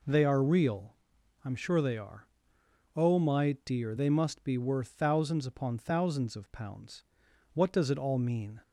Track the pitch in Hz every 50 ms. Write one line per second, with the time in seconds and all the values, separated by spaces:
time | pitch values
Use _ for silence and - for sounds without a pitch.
0 | _ 139 139 151 147 143 139 135 135 139 170 185 160 127 107 95 98 110 _ _
1 | _ _ _ _ _ _ _ _ - 131 127 120 - - 175 165 143 131 117 110
2 | 101 98 - - - _ _ _ _ _ _ _ _ _ _ _ _ _ _ 156
3 | 165 175 180 180 165 151 139 143 143 147 139 - _ - 127 123 117 110 110 120
4 | 139 143 147 156 160 151 - - _ 143 127 123 123 131 135 135 120 - - -
5 | 156 147 151 160 160 143 165 156 131 127 - - 139 123 120 113 - - 165 170
6 | 180 180 151 139 123 110 - 107 101 _ - - 110 101 98 101 110 110 - -
7 | _ _ _ _ _ _ _ _ _ _ _ 151 185 185 - 190 156 127 139 139
8 | 135 139 135 127 123 120 120 113 104 104 110 113 _ _